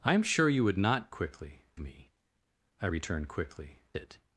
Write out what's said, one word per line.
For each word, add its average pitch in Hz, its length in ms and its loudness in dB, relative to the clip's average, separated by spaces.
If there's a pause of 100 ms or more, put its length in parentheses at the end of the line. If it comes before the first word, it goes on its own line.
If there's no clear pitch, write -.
"I 143 100 4
am 214 100 4
sure 160 260 4
you 135 140 4
would 101 140 2
not 110 360 0
quickly 76 540 -10 (140)
me," - 320 -14 (720)
I 104 60 -2
returned 80 440 -4
quickly, - 540 -10 (120)
it. - 240 -12 (180)